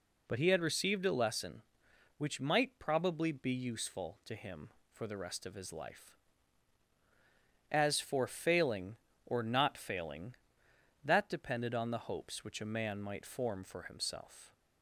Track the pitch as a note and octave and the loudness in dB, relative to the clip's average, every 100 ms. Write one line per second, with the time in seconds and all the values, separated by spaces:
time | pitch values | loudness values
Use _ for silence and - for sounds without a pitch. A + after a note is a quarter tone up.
0 | _ _ - A#2 E3+ F#3 E3 - F#3+ G3+ | _ _ -4 2 6 6 4 2 2 2
1 | F#3 C#3+ A2 - F2+ - - _ _ - | 2 4 2 2 -6 -10 -16 _ _ -20
2 | _ _ D3 - C3+ G3 C4 _ - D#3 | _ _ -4 -2 2 4 2 _ 2 4
3 | F3+ D#3 D#3+ C#3 C3 B2+ B2+ A2+ - - | 2 2 0 2 0 0 0 -2 -4 -4
4 | E2+ F#2+ - A2 G#2 E2 - - _ - | -6 -8 -10 -8 -8 -10 -12 -18 _ -8
5 | A2 G2+ F2 - F#2+ G2 F#2 D#2+ B1 - | -6 -4 -6 -6 -8 -8 -8 -8 -8 -12
6 | - - _ _ _ _ _ _ _ _ | -20 -20 _ _ _ _ _ _ _ _
7 | _ _ _ _ _ _ _ D3 D3 C#3+ | _ _ _ _ _ _ _ 2 4 2
8 | - C#3 A#2+ - E3 E3+ D3+ G#2 F#2 A2+ | 0 0 0 0 4 4 4 2 -4 -10
9 | _ _ - A#2+ A2+ B2 D3 - - F#2+ | _ _ -4 -2 2 4 2 0 -4 -4
10 | D#2+ D2 G#2 - _ _ _ _ _ _ | -4 -6 -10 -14 _ _ _ _ _ _
11 | C#3 F#3 - E3+ - A#2+ A#2+ A#2+ A#2 A#2 | 4 4 4 -6 -2 -2 0 0 0 -2
12 | - F2+ - - G#2+ - G#2+ A2+ A2 G2+ | -2 -4 -4 -10 -8 -6 -4 0 0 -2
13 | G2+ G2+ - - A#2+ F#2+ F#2+ F2+ - - | -4 -6 -8 -2 -2 -2 -6 -10 -10 -6
14 | - - - - - _ _ _ | -6 -6 -12 -20 -20 _ _ _